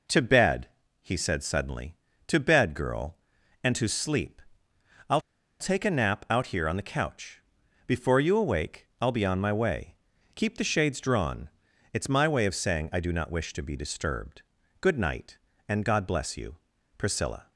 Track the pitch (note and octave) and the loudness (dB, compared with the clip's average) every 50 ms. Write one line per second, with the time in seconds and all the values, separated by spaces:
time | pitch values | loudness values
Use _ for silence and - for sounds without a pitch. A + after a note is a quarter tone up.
0 | _ - - E3 C3 G#2 C3+ B2 A2 E2+ B1+ B1 - - _ _ _ _ _ _ | _ 2 2 2 4 6 6 8 8 6 4 0 -4 -14 _ _ _ _ _ _
1 | _ - F#2+ E2 - - E2 D2 - - - D2 C2+ C2+ C2 A#1+ B1 D#2 - _ | _ -4 -4 -2 0 0 0 -2 -2 -2 -2 -2 -2 -2 -6 -8 -10 -12 -14 _
2 | _ _ _ _ _ - - E3 B2+ - D#3+ D3 A2+ E2 C#2+ - D2 B1 A#1 A1 | _ _ _ _ _ -2 -2 0 4 6 6 6 4 2 0 -4 -4 -4 -4 -4
3 | B1+ D#2 - _ _ _ _ _ _ _ _ _ - B2+ A#2+ - A2+ G#2 - - | -6 -8 -10 _ _ _ _ _ _ _ _ _ -2 -2 0 0 0 -2 -2 -4
4 | - D3+ D3+ B2 D#2+ - - - - - - _ _ _ _ _ _ _ _ - | -2 -2 -2 -2 -2 -4 -12 -20 -20 -20 -20 _ _ _ _ _ _ _ _ -20
5 | - - B2+ D3+ - _ _ _ _ _ _ _ - - F#3+ G3 - G#3 F3 C3+ | -2 0 0 0 0 _ _ _ _ _ _ _ -2 -2 -2 0 2 0 2 2
6 | A2+ G2 G#2 - - - A2+ B2 - - - F2+ D#2+ D#2 E2+ G2 - - - D3 | 2 2 2 0 -2 0 0 0 0 -2 -2 0 0 0 -2 -2 -6 -6 -4 -4
7 | G2+ C#2+ - - - - - - _ _ _ _ _ _ _ _ _ - B2+ - | -4 -4 -6 -14 -18 -18 -18 -20 _ _ _ _ _ _ _ _ _ -2 -2 0
8 | - C3 B2+ C3+ C#3+ E3 G3 A3+ A3 D#3 G2+ D#2+ D#2 - - - _ _ _ _ | 2 4 4 4 4 4 2 2 2 2 0 0 -2 -4 -8 -20 _ _ _ _
9 | A#2 B2+ A#2 A#2 G2+ F#2+ F#2 F#2+ G2 G#2 G#2 G#2+ A#2 G#2+ D2+ A1+ - - - _ | -2 0 2 2 2 2 2 2 0 0 0 0 0 -2 -2 -4 -8 -12 -20 _
10 | _ _ _ _ _ _ _ - A3 A3 - - F3+ - - E3+ D3+ D3+ C3 - | _ _ _ _ _ _ _ -4 -4 -4 -2 -4 -4 -2 0 0 0 0 -2 -2
11 | - C3+ B2+ G#2+ E2+ C2+ B1 A#1 - - _ _ _ _ _ _ _ _ - A2 | 0 0 2 2 2 -2 -4 -6 -12 -16 _ _ _ _ _ _ _ _ -6 -6
12 | - - C3+ C3+ D3 D#3+ D3+ B2+ G#2+ G2 - - - G#2 F2 D#2 D#2 E2 - F#2 | -2 0 2 2 2 2 2 2 2 0 0 -2 -2 0 0 0 -2 -2 -2 -2
13 | E2 F2 E2+ E2+ D#2 - E2 E2 D#2+ - - - C#2+ C#2+ C#2+ C2+ C#2+ - - - | -2 0 -2 -2 -4 -2 -4 -4 -4 -4 -8 -8 -8 -8 -8 -8 -8 -10 -8 -4
14 | - D#2+ C2+ A1+ - - _ - _ _ _ _ _ _ _ _ - F#3 F3 B2+ | -4 -4 -4 -4 -8 -12 _ -20 _ _ _ _ _ _ _ _ 0 0 2 2
15 | F#2+ D2 B1+ A#1+ - - - _ _ _ _ _ _ - G#2 G#2+ G2+ - G#2+ G#2+ | -2 -2 -2 -6 -10 -16 -20 _ _ _ _ _ _ -2 -2 0 2 2 0 0
16 | F#2+ - F#2 D#2 D2 - - - A1 A1 - - _ _ _ _ _ _ _ - | 0 0 -2 -2 -2 -4 -8 -10 -10 -12 -14 -16 _ _ _ _ _ _ _ -4
17 | - G2+ - - E2 B1 A1 - - _ _ | -2 -2 0 0 -2 -4 -4 -10 -16 _ _